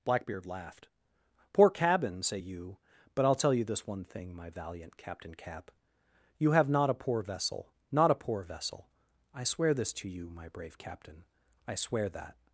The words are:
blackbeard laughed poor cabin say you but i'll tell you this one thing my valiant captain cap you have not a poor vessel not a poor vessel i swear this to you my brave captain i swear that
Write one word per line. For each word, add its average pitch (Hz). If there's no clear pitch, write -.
blackbeard 123
laughed 90
poor 202
cabin 156
say -
you 92
but 135
i'll 135
tell 139
you 117
this 107
one 98
thing 90
my 85
valiant 82
captain 85
cap -
you 151
have 151
not 143
a 127
poor 113
vessel -
not 156
a 139
poor 104
vessel -
i 127
swear 160
this 123
to -
you 87
my 82
brave 82
captain 82
i 104
swear 107
that -